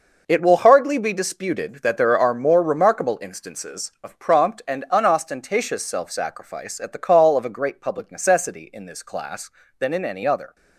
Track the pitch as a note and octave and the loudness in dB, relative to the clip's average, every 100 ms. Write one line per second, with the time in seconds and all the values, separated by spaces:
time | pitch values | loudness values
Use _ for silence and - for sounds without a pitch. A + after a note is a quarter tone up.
0 | _ _ - E3 F3 F3 A3+ C#4 C4+ C#4+ | _ _ -2 2 4 6 8 8 6 -4
1 | G#3+ F#3+ F#3 - F#3+ B2+ D2+ C#3 A#2 A#2 | -4 -4 -6 -6 -6 -6 -6 -4 -4 0
2 | A#2 A#2 B2 A#2+ C#3 E3+ E3 D3 G3 A3+ | 2 4 2 0 2 2 2 2 2 2
3 | B2+ G#2+ G2 F2+ F#2 D#2+ D2+ F#2+ - _ | -4 -6 -10 -14 -16 -14 -14 -14 -14 _
4 | - _ - D#3 F3 - - C3+ - G3 | -20 _ 2 2 2 -4 -10 -10 -2 0
5 | A3 D#3+ - C3 - A3 A#3 A2 - F#2+ | 2 0 -4 -12 -4 -4 -4 -8 -6 -8
6 | E2+ - E2 - - D2 F2 - - - | -6 -6 -8 -10 -14 -14 -12 -12 -12 -10
7 | - E3+ D#3+ C#3 A#2+ G#2 C#3 - C3 G2 | 4 6 6 4 -2 -6 -6 -6 -8 -8
8 | F#2 F2 - F3 - E2+ D#2+ G#2+ F#2 E2 | -12 -4 2 2 0 -12 -18 -16 -16 -16
9 | - F2 C#2+ E2+ - _ _ _ C3 F3 | -12 -10 -10 -12 -16 _ _ _ -4 -4
10 | D#3 F#2+ B2+ B2 - _ _ | -6 -4 -4 -4 -6 _ _